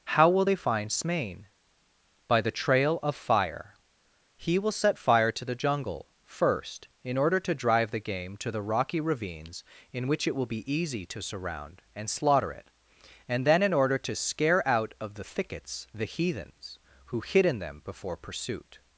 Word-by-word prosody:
"How 155 +2 +7
will 190 +2 +4
they 195 0 +4
find 110 - -1
Smain?" 110 - -2 0.8
"By - - +6
the - - -2
trail 140 +5 +3
of 145 -2 -1
fire. - - 0 0.6
He 170 +2 0
will 215 +3 +1
set 210 0 +2
fire 115 -1 +5
to - - -6
the 125 -1 -5
jungle, 145 +1 -2
first, - - -1 0.2
in 125 +1 -4
order 165 +7 +3
to 175 -2 -1
drive 115 -4 +2
the 115 - -3
game 100 -2 -7
to 120 +3 -5
the 110 -1 -4
rocky 120 +10 0
ravines 95 - -5 0.3
in 125 0 -5
which 150 +1 +1
it - - -1
will 130 - 0
be 115 +3 -7
easy 145 - -2
to - - -9
surround 80 +5 -8
and 105 +1 -6
slaughter 145 -3 +3
it, - - -20 0.6
and 125 +2 -1
then 155 +4 +7
in 200 -3 +4
order 135 -2 +4
to 115 - -5
scare 160 - +2
out 110 -1 +1
of 105 -1 -8
the 100 -3 -10
thickets - - -7
the 110 +1 -4
heathens, 170 - -5 0.3
who 120 - -4
hid 190 - +4
in 155 -11 +2
them 75 -4 -10
before - - -8
pursuit. - - -8
130 Hz, 180 wpm, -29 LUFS, 110-160 Hz, 0.8 s, How